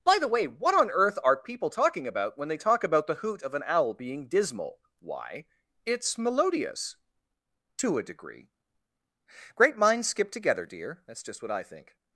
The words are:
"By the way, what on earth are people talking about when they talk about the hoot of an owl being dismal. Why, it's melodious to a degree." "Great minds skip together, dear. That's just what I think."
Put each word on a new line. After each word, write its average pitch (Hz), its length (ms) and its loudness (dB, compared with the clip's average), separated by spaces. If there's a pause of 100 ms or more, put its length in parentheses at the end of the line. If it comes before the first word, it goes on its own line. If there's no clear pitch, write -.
"By 403 160 6
the 294 80 0
way, 220 200 2
what 160 260 0
on 302 160 4
earth 196 340 2
are 131 140 6
people 214 320 -6
talking 226 380 0
about 101 300 -2
when 143 100 -6
they 156 100 -4
talk 226 260 2
about 156 220 4
the 156 100 0
hoot 208 280 -6
of 135 100 -6
an 143 140 -4
owl 147 260 2
being 127 340 -10
dismal. 123 520 -2 (200)
Why, 76 460 -10 (400)
it's 240 320 -4
melodious 247 800 -2 (800)
to 175 220 0
a 101 40 -4
degree." 78 460 -16 (1040)
"Great 254 220 4
minds 220 300 2
skip - 240 -2
together, 131 340 -2
dear. 95 400 -12
That's 113 160 -16
just - 220 -12
what 110 80 -8
I 98 100 -4
think." - 360 -20 (180)